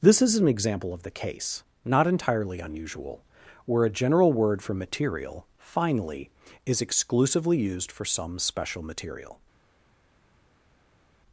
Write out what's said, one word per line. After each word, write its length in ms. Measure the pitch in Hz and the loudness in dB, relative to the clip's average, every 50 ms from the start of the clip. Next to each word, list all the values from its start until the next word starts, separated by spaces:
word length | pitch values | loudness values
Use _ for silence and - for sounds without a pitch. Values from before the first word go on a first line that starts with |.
| - | 10
This 160 | 190 214 - | 8 8 8
is 140 | 254 240 220 | 4 4 4
an 140 | 226 190 | 4 4
example 480 | 147 117 101 98 107 101 92 95 90 87 | 4 2 2 0 -2 -2 -2 -4 -6 -8
of 80 | 85 82 | -8 -10
the 80 | - | -12
case, 500 | - - - 98 - - - - - - _ _ _ _ _ | -10 -8 -8 -8 -8 -8 -8 -8 -8 -10 _ _ _ _ _
not 220 | 120 127 135 156 | 0 2 2 2
entirely 520 | 175 185 180 - - 120 110 107 92 90 87 | 2 0 0 0 0 0 0 -2 -4 -8 -8
unusual, 640 | 82 78 78 80 80 76 - 76 67 69 - - _ _ _ - - - - - _ | -10 -10 -10 -10 -10 -10 -12 -10 -10 -12 -12 -14 _ _ _ -20 -20 -20 -20 -16 _
where 200 | - 117 117 117 | 0 2 2 2
a 40 | 110 | 2
general 440 | 101 - 127 127 156 175 185 165 139 | 2 0 2 4 6 6 6 6 6
word 300 | 113 110 107 104 98 | 4 2 2 2 -2
for 120 | - - | -4 -6
material 720 | 104 95 92 - - - 147 131 90 73 67 67 71 80 - _ _ | -4 -4 -4 -6 -4 -4 -4 -4 -4 -4 -8 -8 -12 -14 -16 _ _
finally 720 | _ - - - 170 170 165 143 113 92 78 73 69 67 - _ _ _ - - - _ | _ -20 -6 -2 -2 0 2 0 0 0 -4 -8 -10 -12 -16 _ _ _ -20 -20 -10 _
is 160 | 131 127 - | -2 -2 -2
exclusively 760 | 117 - - - - - 127 120 131 139 - 170 160 170 175 | -2 -2 -2 -4 -2 2 2 2 4 4 2 0 2 2 2
used 340 | 147 107 98 92 90 - - | 2 2 -2 -2 -4 -6 -8
for 140 | - - 104 | -8 -8 -6
some 340 | - - - 85 82 90 90 | -4 -4 -4 -4 -6 -6 -4
special 420 | - - - 92 80 - - - | -4 -4 -4 -4 -6 -6 -8 -8
material. 600 | 80 80 76 - - 80 - - - - - _ _ _ _ _ _ _ _ _ _ _ _ _ _ _ _ _ _ _ _ _ _ _ _ _ _ _ _ _ _ _ _ _ _ _ _ _ _ _ | -10 -10 -10 -10 -10 -10 -10 -12 -14 -16 -18 _ _ _ _ _ _ _ _ _ _ _ _ _ _ _ _ _ _ _ _ _ _ _ _ _ _ _ _ _ _ _ _ _ _ _ _ _ _ _